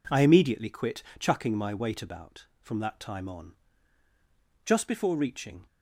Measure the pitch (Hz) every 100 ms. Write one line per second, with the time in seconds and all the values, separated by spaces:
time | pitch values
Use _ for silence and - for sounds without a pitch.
0 | - 139 143 175 147 107 110 - 120 -
1 | - - - - 120 107 104 101 113 107
2 | 107 87 82 - - _ - 107 110 -
3 | - 98 95 90 80 _ _ _ _ _
4 | _ _ _ _ _ _ - 220 - 233
5 | 190 160 139 - 110 87 90 _